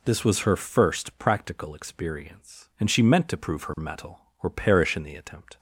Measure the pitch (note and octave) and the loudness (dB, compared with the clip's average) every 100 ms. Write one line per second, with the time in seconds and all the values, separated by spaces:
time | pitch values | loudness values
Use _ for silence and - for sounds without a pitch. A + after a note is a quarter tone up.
0 | - A2 A2+ G2 - F#2 - - F2+ - | 0 2 2 2 2 0 0 4 4 2
1 | - _ - G#2 - - D#2 D2+ - - | -12 _ 0 0 -4 -10 -12 -12 -16 -8
2 | E2 D2+ C#2+ G2+ - - - _ G#2+ - | -8 -6 -12 -20 -20 -20 -20 _ 0 4
3 | A#2 C3+ - - - D2+ - - D#2+ - | 6 4 2 -6 -6 -6 -6 -8 -8 -10
4 | - - _ _ F2+ - - F#2+ - - | -16 -20 _ _ -8 -2 4 4 4 -2
5 | D2+ C#2 - D#2+ - - | -8 -14 -16 -20 -20 -20